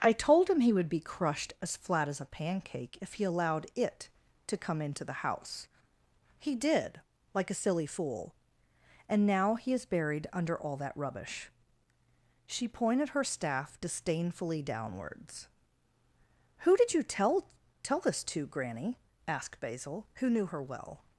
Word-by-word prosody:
"I 230 -1 +10
told 305 - +7
him 370 -8 +6
he 240 -2 +7
would 180 -5 +3
be 165 - +1
crushed 150 -2 -2
as 185 - -3
flat 155 -5 +1
as 145 - -5
a 140 - -8
pancake 155 -5 -6
if 195 - -9
he 210 - -2
allowed 170 -4 +1
It 245 - -2 0.4
to 210 - -1
come 165 -5 -3
into 145 -1 -5
the - - -6
house. - - -4 0.7
He 295 -2 -2
did, 300 +5 +2 0.3
like 195 0 +1
a 195 - -2
silly 175 -6 +2
fool, 145 - -5 0.7
and 210 -1 +5
now 200 +2 +5
he 255 +3 -1
is 250 -1 0
buried 155 -7 0
under 170 -2 -1
all 150 -2 -4
that 140 0 -6
rubbish." 140 -3 -6 1.0
She 240 - -2
pointed 240 +5 +2
her 280 0 +1
staff 145 - -2
disdainfully 170 -1 -2
downwards. 110 -9 -8 1.1
"Who 370 +3 +8
did 480 -5 +6
you 315 -5 +4
tell 320 - +2 0.3
tell 280 +4 +1
this - - +1
to, 160 -5 -3
Granny?" 135 - -4 0.3
asked - - -4
Basil, 140 - -7
who 255 0 +1
knew 220 -4 +3
her 160 -5 -6
well. 130 -1 -11
180 Hz, 160 wpm, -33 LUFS, 150-235 Hz, 1.1 s, I